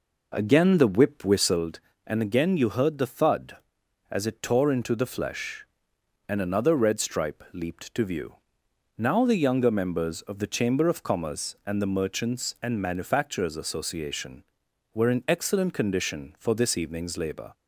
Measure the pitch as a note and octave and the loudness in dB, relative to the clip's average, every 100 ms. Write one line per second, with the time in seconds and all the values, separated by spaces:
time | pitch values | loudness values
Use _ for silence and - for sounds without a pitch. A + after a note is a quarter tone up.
0 | _ _ _ - G#2+ C#3+ F#3 F#3 B2 F#2+ | _ _ _ -4 6 6 8 6 6 6
1 | D3 - F#2+ G2 - F2 E2 - _ _ | 4 4 2 4 4 0 -2 -10 _ _
2 | - A2 G#2+ A#2+ E3 F#3 A#2 G2 D3 C#3+ | -6 -2 2 2 2 2 2 2 -2 0
3 | C3 - D#3 G2 B1+ - _ _ _ _ | -6 2 2 2 -4 -20 _ _ _ _
4 | _ G2+ G#2+ - - A#2+ D3 B2+ A#2 A2+ | _ -4 -4 -6 0 2 2 0 -2 -2
5 | B2+ - C#2+ - - - - _ _ _ | -2 -4 -6 -6 -10 -12 -18 _ _ _
6 | _ _ - G2+ F2+ G2 C3 D#3+ A2 G#2+ | _ _ -6 -4 0 2 2 4 2 2
7 | - F#2 D#2 - - F2+ E2+ - - - | -2 -2 -4 -6 -14 -8 -8 -8 -8 -4
8 | G2+ D#2+ A#1+ - _ _ _ _ _ - | -2 -4 -6 -14 _ _ _ _ _ -4
9 | A#2 G3 B3+ G#3 C3+ B2+ A#2+ G#2+ F#2 E2+ | 0 2 2 2 2 4 2 2 -2 -2
10 | E2 E2 - G2+ G#2 - A#2+ C3+ E3 - | -4 -6 -12 -8 -6 -2 0 2 0 -2
11 | - F#2+ D#2+ D2 - - - G#2 G2+ F#2+ | -2 -4 -4 -8 -10 -10 -6 -2 0 0
12 | F#2+ - A#2 B2 - - A#2+ A2+ F#2+ F2+ | -2 -2 -6 -6 -8 -8 -6 -4 -4 -4
13 | F2 C3+ D3 - F2 D#2 - E2 - E2 | 0 -2 0 -4 -4 -4 -8 -6 -6 -6
14 | D2 C#2 C2 C2+ _ _ _ _ _ A2 | -6 -8 -10 -14 _ _ _ _ _ 0
15 | A#2 B2 - E3+ - G3 F#3 - G#2+ F#2 | 2 2 0 -2 0 0 0 0 0 0
16 | - D#2 C#2 _ - A2 B2 - D#2 E2 | -2 -6 -12 _ -2 0 0 0 -4 -6
17 | F2 E2+ D#2+ D2 A1 - | -6 -6 -6 -6 -14 -18